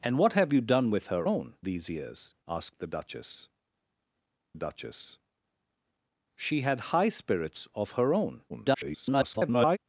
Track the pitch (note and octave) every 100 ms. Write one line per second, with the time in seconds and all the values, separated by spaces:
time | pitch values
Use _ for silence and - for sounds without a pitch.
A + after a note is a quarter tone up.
0 | A#2+ C3 G#3+ G3+ E3 C#3 A2+ B2+ A#2+ G#2
1 | - F2+ E2+ A#2+ D2 - F#2 F2+ E2 D#2+
2 | B1+ - - _ - E2 - _ E2+ D#2+
3 | - A#1+ - - - _ _ _ _ _
4 | _ _ _ _ _ D#2 D#2+ - A#1 -
5 | - - _ _ _ _ _ _ _ _
6 | _ _ _ _ - D3+ C3 B2+ - E3
7 | G#3+ - - F#2 D#2 - - - G#2 -
8 | B2+ F#3 F#3 A#2+ _ D2 G#2+ C3+ - D3+
9 | - C#3 C3 - C3+ A#3+ A#2+ F#3